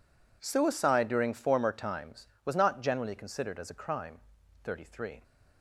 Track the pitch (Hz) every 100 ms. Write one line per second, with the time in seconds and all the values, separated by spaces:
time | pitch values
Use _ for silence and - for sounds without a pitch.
0 | _ _ _ _ - 269 302 - 147 127
1 | 113 120 120 110 147 131 117 - 110 87
2 | 78 - - _ - 143 196 131 127 127
3 | 113 98 101 - 117 90 85 87 - 147
4 | 82 82 - - - - - 85 87 -
5 | 110 71 _ _ _ _